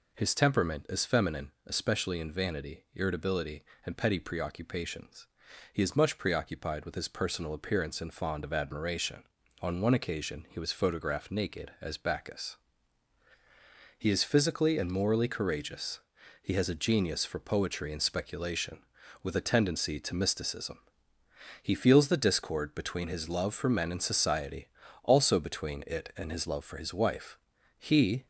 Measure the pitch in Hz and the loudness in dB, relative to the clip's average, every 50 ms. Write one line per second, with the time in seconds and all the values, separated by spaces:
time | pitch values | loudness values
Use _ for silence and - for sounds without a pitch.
0 | _ _ _ - 107 - - - 143 143 131 117 87 82 78 71 - - - - | _ _ _ -2 -2 -2 2 4 2 4 4 4 2 2 -2 -6 -6 -6 -4 -4
1 | - - - 120 104 87 76 73 71 71 _ _ _ - - - - - 107 - | 0 2 2 2 4 2 -2 -4 -8 -10 _ _ _ -6 -6 -2 0 0 0 0
2 | - 92 90 82 80 78 76 92 92 90 82 73 69 73 82 - _ _ _ - | 0 -2 -2 -4 -4 -4 -2 -2 -2 -2 -2 -4 -6 -8 -12 -14 _ _ _ -2
3 | 95 95 90 82 85 98 95 87 80 76 76 - _ - - _ - 90 87 - | -2 0 0 0 -2 0 0 0 -2 -4 -8 -10 _ -20 -20 _ -10 -8 -6 -2
4 | - 110 101 85 - - 87 82 78 76 - - 82 - - 87 85 - - - | 0 0 0 0 -2 -4 -4 -4 -4 -6 -6 -10 -12 -6 -6 -6 -6 -6 -8 -12
5 | - - _ - - _ _ _ _ - - - - - _ - 98 90 - 147 | -14 -18 _ -20 -20 _ _ _ _ -20 -20 -20 -20 -6 _ 0 0 2 4 4
6 | 156 147 - - - 92 85 80 78 - 80 - - 82 76 76 - 85 - 92 | 4 4 2 -2 0 0 0 0 0 -4 -12 -6 -4 -4 -4 -4 -8 -6 -6 -6
7 | 85 - - - 95 90 - - 85 76 78 - - - 107 98 82 82 - - | -6 -6 -2 -2 -2 -2 -2 -4 -4 -4 -6 -6 -2 0 0 0 0 -2 -6 -8
8 | 85 82 - - 92 80 76 76 76 73 80 78 73 71 76 73 80 85 87 85 | -8 -8 -6 -4 -4 -4 -2 -4 -4 -2 -2 -2 -2 -2 -6 -4 -2 -2 -2 -2
9 | - - - - - _ _ _ _ _ _ - - 90 87 90 101 117 127 120 | -4 -6 -6 -10 -18 _ _ _ _ _ _ -6 -4 -2 0 2 4 4 2 2
10 | - - 82 78 73 - - 73 80 - - 90 80 78 - - 101 90 82 82 | 2 -4 -4 -4 -6 -8 -10 -12 -14 -10 -8 -6 -6 -6 -2 0 0 0 0 0
11 | 80 78 73 73 - - 95 104 101 - - - - - - _ - 78 78 - | -2 -2 -4 -4 -4 -4 -4 -4 -4 -4 -6 -10 -12 -12 -14 _ -10 -8 -8 -4
12 | _ 85 78 69 - - - - - - - _ _ _ _ _ _ _ _ _ | _ -2 -2 -2 -6 -12 -12 -12 -12 -12 -12 _ _ _ _ _ _ _ _ _
13 | _ _ _ _ _ _ - _ _ _ - - - - - - - - _ _ | _ _ _ _ _ _ -20 _ _ _ -20 -20 -20 -20 -20 -20 -20 -20 _ _
14 | - 107 98 92 - - - 147 143 165 156 - 156 160 160 - 87 87 90 95 | 2 2 4 4 2 4 4 4 4 2 0 2 0 2 2 0 -2 0 0 2
15 | 101 104 110 113 120 - - - 107 92 78 73 73 - - - - - - - | 2 2 2 2 2 0 0 -2 0 0 0 -2 -4 -8 -10 -8 -8 -10 -10 -12
16 | _ _ _ _ - - - _ _ - 90 98 90 87 85 78 - - 113 107 | _ _ _ _ -20 -20 -20 _ _ -2 0 0 0 0 -2 -2 2 2 4 4
17 | 95 82 73 - - - - 87 - - 110 101 98 87 - - - 76 76 78 | 2 2 0 -4 -4 -4 -6 -8 -4 0 0 0 2 0 -2 -4 -6 -6 -4 -2
18 | - - - - - - - 78 85 87 - - - - - - _ _ _ - | -2 -2 -2 -4 -6 -6 -8 -6 -4 -4 -2 -4 -4 -6 -8 -16 _ _ _ -20
19 | - - - - - 92 82 87 - - - 117 107 90 80 - - - 76 71 | -20 -20 -20 -6 -6 0 0 0 2 4 4 4 4 4 2 -2 -2 -4 -4 -6
20 | - - 87 87 95 - - - - - - - - - - - _ _ _ _ | -6 -4 0 0 2 0 0 -2 -6 -6 -6 -8 -10 -12 -14 -16 _ _ _ _
21 | _ _ _ _ _ _ _ - - - - - _ - 98 - - 127 131 147 | _ _ _ _ _ _ _ -20 -20 -20 -20 -6 _ 0 0 6 8 10 10 10
22 | 147 143 180 143 - 101 90 - - - 82 76 76 73 _ - - - - 76 | 10 8 2 4 4 4 4 4 -2 -2 -2 -2 -2 -4 _ -8 -8 -4 -4 -4
23 | 71 - 90 85 80 80 85 90 92 104 - - - 131 123 90 82 82 87 90 | -4 -2 -4 -6 -4 -2 0 0 0 0 -2 0 0 2 2 2 2 0 -2 -2
24 | - - - - - 92 76 78 71 69 - - - _ _ - - - - - | -2 -2 0 0 2 2 2 0 0 -6 -8 -10 -12 _ _ -20 -20 -20 -20 -6
25 | - - 127 147 - - 107 87 73 - - - - 76 73 69 - - 82 80 | 6 6 6 8 8 6 4 4 2 -2 -6 -4 -4 -4 -4 -6 -6 -6 -6 -6
26 | - - - - 87 80 82 82 - 87 76 71 - - - 78 80 80 - 90 | -6 -8 -8 -8 -6 -6 -4 -4 -4 -4 -4 -4 -6 -8 -12 -10 -8 -8 -2 0
27 | 113 101 76 - - - - _ _ _ _ _ _ _ _ _ - - 156 151 | 0 0 0 -2 -10 -14 -18 _ _ _ _ _ _ _ _ _ 0 4 6 6
28 | 120 90 110 135 - | 6 4 2 -2 -4